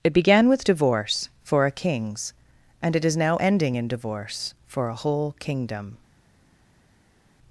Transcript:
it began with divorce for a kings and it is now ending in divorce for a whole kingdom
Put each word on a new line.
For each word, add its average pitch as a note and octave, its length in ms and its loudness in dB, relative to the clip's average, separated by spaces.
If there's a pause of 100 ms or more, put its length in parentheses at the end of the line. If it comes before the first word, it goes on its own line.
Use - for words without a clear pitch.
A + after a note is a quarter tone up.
it E3 100 2
began G3+ 360 6
with C4 160 2
divorce C3 640 0 (160)
for C#3+ 220 2
a C#3 60 0
kings A2 600 -6 (500)
and E3 140 -2
it D#3+ 80 0
is D#3+ 140 0
now E3 180 2
ending E3+ 420 0
in A#2+ 120 -4
divorce A2 680 -8 (120)
for A#2+ 240 -4
a A2+ 40 -8
whole D3 460 -4
kingdom A2+ 560 -6 (1600)